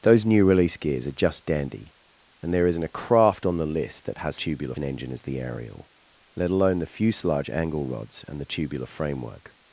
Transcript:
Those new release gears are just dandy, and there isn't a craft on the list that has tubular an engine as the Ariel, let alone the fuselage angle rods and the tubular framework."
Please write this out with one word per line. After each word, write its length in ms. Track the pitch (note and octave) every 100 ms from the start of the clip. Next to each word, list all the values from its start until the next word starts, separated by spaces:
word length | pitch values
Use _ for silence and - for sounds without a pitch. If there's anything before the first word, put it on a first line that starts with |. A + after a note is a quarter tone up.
Those 220 | A#2 A#2
new 200 | A2 G#2+
release 320 | F#2+ F#2 F2 -
gears 280 | D#2 C2
are 180 | C2 C2+
just 220 | F2 -
dandy, 480 | - D2+ C#2 G#1 G#1+ _ _ _ _ _
and 100 | E2
there 140 | F2+
isn't 180 | F2 E2+
a 120 | D#2+
craft 500 | - - A#2 G#2+ F#2+
on 120 | F#2+ E2+
the 100 | D#2
list 380 | D#2+ A#1 -
that 120 | - -
has 180 | D#2
tubular 420 | - E2 C#2+ C2+ C2
an 60 |
engine 300 | C#2+ C2 B1+
as 100 | B1
the 160 | - C2
Ariel, 540 | B1 A#1 A1 G1+ - _ _ _ _
let 160 | - F2+
alone 300 | F#2+ F#2+ F2+
the 60 | D#2+
fuselage 640 | - A2 - F2 C#2+ C#2
angle 380 | B1+ E2 D2+ C2+
rods 380 | A#1 A1 - -
and 140 | D2
the 60 | C#2
tubular 420 | - D2+ C#2+ B1+
framework." 640 | - D2+ C2+ A#1 G1+ - _ _